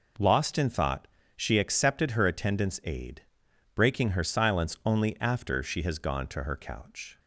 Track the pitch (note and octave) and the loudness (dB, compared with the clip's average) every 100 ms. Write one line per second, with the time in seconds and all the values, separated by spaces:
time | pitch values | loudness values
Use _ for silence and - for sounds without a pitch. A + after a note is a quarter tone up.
0 | _ - G2+ A#2 D3 - C#3 - C#2+ C2+ | _ 0 4 4 2 0 0 2 0 -2
1 | _ _ _ - - G#2+ G2 - C#3 - | _ _ _ -10 2 2 2 2 2 2
2 | D#3 A2+ F#2 F2 G#2 G2+ G2 - - C2 | -2 2 2 2 -2 0 -2 -4 -8 -8
3 | B1 - _ _ _ _ _ - A#2 - | -10 -16 _ _ _ _ _ 2 2 4
4 | A#2 F#2 D#2+ - A2 F#2 E2 - A2+ A2 | 0 0 -2 0 2 2 -2 -2 0 2
5 | G#2+ - A#2 B2 - C2 - F2 E2+ D2+ | 0 -2 -4 -4 -2 -4 -2 -4 -4 -2
6 | D2+ C2+ C2 - C#2+ C2+ - A1+ - - | -4 -4 -6 -6 -6 -6 -8 -12 -14 -16
7 | - - | -18 -18